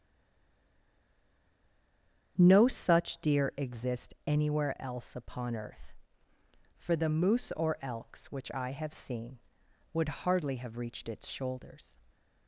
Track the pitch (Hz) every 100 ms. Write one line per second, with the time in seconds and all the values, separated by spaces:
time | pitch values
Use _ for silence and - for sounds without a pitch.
0 | _ _ _ _ _ _ _ _ _ _
1 | _ _ _ _ _ _ _ _ _ _
2 | _ _ _ - 175 190 247 - - 170
3 | - - 151 143 139 - 131 120 123 123
4 | - - - 147 151 151 147 - 135 123
5 | - 127 - - 120 117 107 - - -
6 | - _ _ _ _ - - _ - 165
7 | 160 156 180 240 - - 160 - 135 117
8 | - - - 139 - 131 127 135 156 -
9 | - 117 117 127 _ _ _ _ _ 165
10 | 156 - 180 185 147 127 120 117 120 -
11 | - 110 - - 127 127 - - - -
12 | - _ _ _